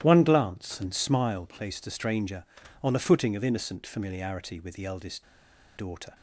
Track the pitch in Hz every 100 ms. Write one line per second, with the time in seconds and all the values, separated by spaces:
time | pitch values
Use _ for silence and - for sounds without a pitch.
0 | 156 170 160 156 104 90 - - 95 -
1 | - 135 120 98 87 - 104 - - -
2 | 113 110 98 95 - - - - 135 127
3 | - 175 120 101 127 113 - 90 - 117
4 | 98 92 92 92 - 85 87 90 95 95
5 | 90 - _ _ _ _ - - 98 85
6 | - -